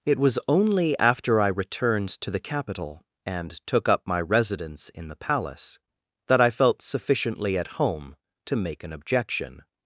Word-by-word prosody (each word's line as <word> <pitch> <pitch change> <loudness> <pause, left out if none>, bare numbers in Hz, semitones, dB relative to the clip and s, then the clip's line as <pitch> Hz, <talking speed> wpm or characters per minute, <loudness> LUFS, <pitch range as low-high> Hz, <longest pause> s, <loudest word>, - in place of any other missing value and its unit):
It 145 -1 +3
was 135 -2 +3
only 175 -1 +3
after 120 -1 +4
I 105 - +4
returned 100 +2 -1
to - - -5
the 100 - -2
capital 90 - -7 0.2
and 85 -3 -8
took - - +1
up - - +4
my 90 -1 -1
residence 100 -5 -1
in 80 -1 -14
the 75 - -12
palace, - - -4 0.5
that 130 -1 +6
I 120 - +8
felt 115 - +3
sufficiently 110 -7 +1
at 85 - -6
home 70 -3 -2 0.3
to - - -2
make - - -4
an 85 -2 -10
objection. 110 - -3
105 Hz, 165 wpm, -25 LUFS, 85-125 Hz, 0.5 s, I